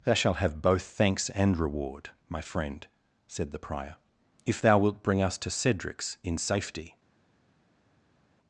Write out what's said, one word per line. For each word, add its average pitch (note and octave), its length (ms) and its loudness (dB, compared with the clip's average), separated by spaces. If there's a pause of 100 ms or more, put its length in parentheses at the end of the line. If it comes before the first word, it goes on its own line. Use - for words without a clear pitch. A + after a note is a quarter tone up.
"Thou A#2 120 4
shalt F#2+ 220 2
have D#2 260 -2
both F#2 180 6
thanks - 480 0
and G2 280 4
reward, D2 520 -4 (180)
my D#2+ 140 -8
friend," D2+ 460 -6 (400)
said D#2+ 240 -6
the D2+ 80 -10
Prior, C#2+ 380 -10 (500)
"if - 160 -2
thou G#2+ 180 6
wilt G2+ 240 0
bring G2 180 2
us F#2 180 0
to F#2 120 -6
Cedric's - 720 -4
in E2+ 140 -2
safety." F2+ 580 -4 (1600)